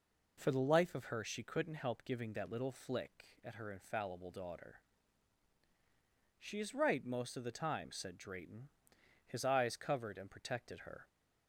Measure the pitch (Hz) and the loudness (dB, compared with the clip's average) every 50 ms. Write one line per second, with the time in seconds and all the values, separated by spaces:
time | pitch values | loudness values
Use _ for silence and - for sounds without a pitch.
0 | _ _ _ _ _ _ _ - - 151 131 131 131 135 156 165 180 - - 139 | _ _ _ _ _ _ _ 0 2 4 4 4 6 8 8 8 8 6 0 -8
1 | - - 123 113 101 - - - 113 - - 160 156 156 156 151 - 127 113 - | -4 -4 -4 -4 -2 -2 -4 -4 -6 -2 0 0 0 0 -4 -2 0 -2 -2 -2
2 | _ - 127 117 120 110 104 107 98 87 113 120 131 135 123 - - - 127 113 | _ -4 -2 -2 -2 -2 -2 -4 -2 -2 -2 -2 -2 -2 -4 -6 -4 0 0 0
3 | 78 - _ - - - - - - 120 110 104 113 104 98 95 - - - 110 | 0 -2 _ -20 -20 -20 -20 -12 -12 -10 -8 -8 -8 -8 -8 -10 -6 -2 0 0
4 | 104 95 90 90 90 90 87 98 92 90 82 - - - - - _ _ _ _ | 0 0 -4 -6 -8 -8 -6 -6 -6 -6 -6 -8 -10 -16 -18 -20 _ _ _ _
5 | _ _ _ _ _ _ _ _ _ _ _ _ _ _ _ _ _ _ _ _ | _ _ _ _ _ _ _ _ _ _ _ _ _ _ _ _ _ _ _ _
6 | _ _ _ _ _ _ _ _ - - - 208 214 202 - 254 311 285 185 135 | _ _ _ _ _ _ _ _ -10 -4 -2 -2 -2 -2 2 6 6 6 6 4
7 | - 123 123 123 123 - - 139 117 120 - - 160 160 139 101 82 65 - - | 2 0 0 0 0 -2 -4 -4 -4 -4 -4 -2 -2 0 0 -2 -4 -6 -8 -6
8 | - 95 90 98 - 104 95 92 80 - 104 110 131 147 _ _ _ - - _ | -6 -6 -8 -8 -8 -8 -6 -6 -8 -8 -10 -12 -12 -14 _ _ _ -20 -20 _
9 | - - - _ _ - - 117 - 131 135 131 123 117 - - - - 147 127 | -20 -20 -20 _ _ -6 -4 0 4 6 6 6 6 4 2 -2 0 0 2 2
10 | 117 104 95 92 98 101 - 101 - - 127 120 _ - 90 82 - - - - | 2 -4 -6 -6 -10 -10 -12 -12 -4 -4 -4 -4 _ -8 -12 -10 -10 -12 -12 -12
11 | - _ _ _ _ _ _ _ _ | -14 _ _ _ _ _ _ _ _